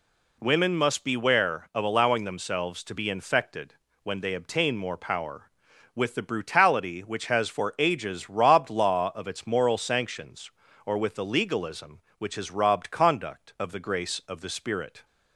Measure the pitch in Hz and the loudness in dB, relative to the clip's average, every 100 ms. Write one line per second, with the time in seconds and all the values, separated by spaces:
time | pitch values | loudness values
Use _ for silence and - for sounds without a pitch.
0 | _ _ _ _ 110 160 185 170 147 - | _ _ _ _ 0 2 4 4 2 0
1 | 135 123 123 123 92 80 - 113 104 110 | -4 0 4 4 4 -2 -6 -2 2 4
2 | 120 120 101 92 - 92 90 87 - 110 | 4 2 -2 -8 -4 -4 -4 -8 -10 -6
3 | 104 95 - 131 - 82 71 _ _ _ | -4 -6 0 0 0 -14 -14 _ _ _
4 | 101 98 98 90 87 160 160 110 92 87 | -6 -4 -4 -6 -4 -2 -2 -2 -6 -8
5 | - 90 78 71 _ _ _ _ _ - | -4 -4 -4 -12 _ _ _ _ _ -4
6 | 120 - 95 113 101 170 190 123 92 87 | -4 -4 -6 -6 2 4 6 4 -2 -10
7 | 104 110 - 120 104 - 104 - 160 160 | -8 -8 0 0 0 -2 -4 0 0 0
8 | 107 87 - 101 123 160 139 110 101 90 | -4 -8 -6 4 6 6 4 0 2 2
9 | 92 110 98 90 - 117 123 110 - 123 | 0 -4 -10 -10 -2 2 2 0 0 -2
10 | 120 - 69 - - _ _ _ - 104 | -2 -10 -14 -18 -20 _ _ _ -4 0
11 | 107 - 98 135 214 123 82 78 76 78 | 0 -2 0 0 0 -2 -4 -10 -16 -20
12 | _ _ 104 - 90 95 104 98 - - | _ _ -8 -6 -8 2 4 4 -2 2
13 | 170 131 85 69 - - 98 98 87 92 | 4 4 -6 -12 -20 -8 -8 -6 -4 -4
14 | 87 - - 90 90 - 120 98 76 - | -2 -8 -8 -10 -8 -8 -4 -4 -4 -14
15 | _ _ _ | _ _ _